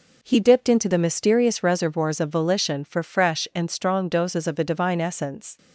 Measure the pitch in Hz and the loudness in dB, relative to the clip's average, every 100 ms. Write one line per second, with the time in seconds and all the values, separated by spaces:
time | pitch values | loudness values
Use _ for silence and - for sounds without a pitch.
0 | _ _ - 233 202 247 - 233 190 175 | _ _ 0 2 6 4 4 2 2 0
1 | 170 - 208 233 240 - 180 180 165 160 | 0 0 2 4 2 2 0 0 -2 -2
2 | 156 156 151 165 160 202 - 143 143 175 | -2 -2 -2 -2 0 0 -2 -6 -6 -6
3 | 160 - 180 156 - 175 170 - 185 190 | -4 0 0 0 -6 -4 -6 -2 -2 0
4 | 185 170 180 175 165 156 165 160 180 170 | 0 -2 0 -2 -4 -4 -2 -2 -2 -2
5 | 170 - 143 143 - - _ | -4 -4 -8 -8 -16 -20 _